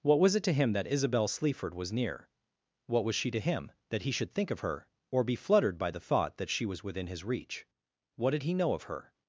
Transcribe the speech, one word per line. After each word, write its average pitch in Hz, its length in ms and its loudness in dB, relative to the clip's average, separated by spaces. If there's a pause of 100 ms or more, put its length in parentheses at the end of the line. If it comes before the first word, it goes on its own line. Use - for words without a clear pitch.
What 147 160 6
was 185 160 6
it 208 80 2
to 175 100 2
him 131 200 4
that 98 140 0
Isabel 123 400 2
Sleaford 98 480 -2
was 90 180 -4
near? 110 340 -2 (600)
What 117 180 2
was 110 80 0
she - 160 -2
to 110 100 -2
him, 104 320 -4 (180)
that 107 120 -2
he 135 80 -4
should 120 220 -2
think 202 180 -2
of 107 120 -4
her, 78 280 -4 (220)
or 127 120 2
be 120 120 0
fluttered 131 420 2
by 87 140 -2
the 85 100 -6
thought 90 380 0
that 92 100 -4
she - 160 -4
was 95 180 -6
within 92 260 -6
his 87 160 -8
reach? - 420 -6 (500)
What 120 140 0
did 143 140 -2
he 170 100 0
know 180 180 2
of 80 120 -2
her? - 280 -10 (160)